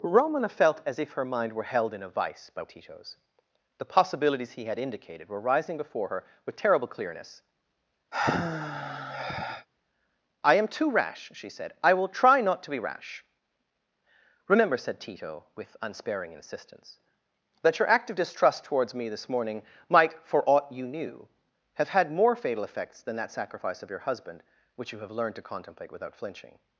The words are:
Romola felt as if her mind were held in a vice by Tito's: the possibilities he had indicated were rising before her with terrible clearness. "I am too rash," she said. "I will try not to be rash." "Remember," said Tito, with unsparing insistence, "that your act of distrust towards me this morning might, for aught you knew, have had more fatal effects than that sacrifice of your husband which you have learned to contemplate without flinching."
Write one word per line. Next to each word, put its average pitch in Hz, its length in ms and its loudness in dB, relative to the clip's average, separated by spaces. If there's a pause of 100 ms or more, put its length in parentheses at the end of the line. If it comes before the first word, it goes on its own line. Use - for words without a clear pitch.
Romola 254 460 4
felt 160 360 4
as 131 120 -4
if 151 140 -4
her 139 140 -2
mind 117 280 -2
were 107 160 -4
held 113 240 2
in 101 80 -10
a 95 80 -10
vice 90 460 -4
by 82 80 -6
Tito's: 85 540 -18 (600)
the - 160 -10
possibilities 143 600 4
he 120 120 -10
had 110 140 -4
indicated 98 500 -8
were 104 100 -6
rising 147 380 0
before 120 300 -6
her 95 200 -6 (220)
with - 80 -8
terrible 156 320 2
clearness. 85 560 -10 (3000)
"I 147 100 6
am 214 140 4
too 302 240 -2
rash," 135 420 -2
she - 160 -14
said. - 320 -12
"I 170 100 6
will 185 160 2
try 254 320 6
not 190 220 0
to - 80 -14
be 139 80 -2
rash." - 480 -8 (1200)
"Remember," 196 300 6
said - 220 -6
Tito, 82 460 -12 (100)
with 107 260 -14
unsparing 98 520 -6
insistence, - 680 -16 (640)
"that 160 160 4
your 220 80 2
act 233 240 2
of 180 40 -8
distrust 165 480 2
towards 127 300 0
me 120 160 -6
this 104 180 -10
morning 110 360 -4 (260)
might, 165 340 4
for 147 220 2
aught 143 260 4
you 127 140 -10
knew, 131 420 -10 (520)
have 151 100 0
had 175 220 2
more 220 240 4
fatal 117 280 -4
effects - 380 -10
than 113 140 -8
that 110 160 -6
sacrifice 101 500 -6
of 95 80 -14
your 95 160 -10
husband 98 380 -6 (320)
which - 160 -10
you 110 80 -14
have 107 180 -10
learned 113 160 -2
to - 180 -14
contemplate 85 380 -12
without 87 260 -12
flinching." - 440 -14 (200)